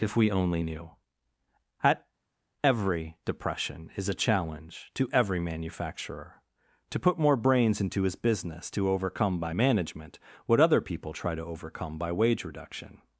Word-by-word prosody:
If 105 -1 -1
we 110 -2 +5
only 90 -3 +1
knew 80 0 -6 0.9
at, - - +4 0.6
every 90 - +1
depression 80 0 -4
is 100 0 -3
a 95 - -2
challenge 80 -7 -1
to 130 -2 0
every 100 -9 +3
manufacturer 80 -1 -7 0.5
to - - -2
put 180 -2 +3
more 150 -2 +6
brains 120 -4 +3
into 95 0 0
his 95 -1 0
business 90 -8 -2
to 95 -2 0
overcome 95 -1 0
by 80 0 -3
management 90 -7 0 0.3
what - - +4
other - - +6
people - - -7
try 85 - -3
to 80 +1 -6
overcome 80 -1 -8
by 85 0 -3
wage 115 +6 +2
reduction. - - -11
95 Hz, 150 wpm, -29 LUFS, 85-110 Hz, 0.9 s, more